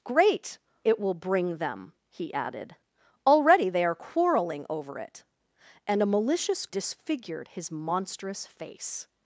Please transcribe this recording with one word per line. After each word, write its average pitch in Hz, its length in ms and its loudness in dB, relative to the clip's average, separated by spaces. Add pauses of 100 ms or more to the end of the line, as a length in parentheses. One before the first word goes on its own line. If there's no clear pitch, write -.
"Great 311 540 2 (280)
it 220 140 4
will 196 160 -2
bring 175 420 -2
them," 127 360 -6 (160)
he - 240 -10
added. 123 420 -6 (520)
"Already 302 420 8
they 175 160 2
are 170 100 2
quarreling 214 760 0
over 139 300 -8
it," - 240 -14 (640)
and 208 160 2
a 202 40 4
malicious 233 640 0
disfigured 190 800 -6
his - 220 -10
monstrous 180 720 -4
face. - 640 -12 (180)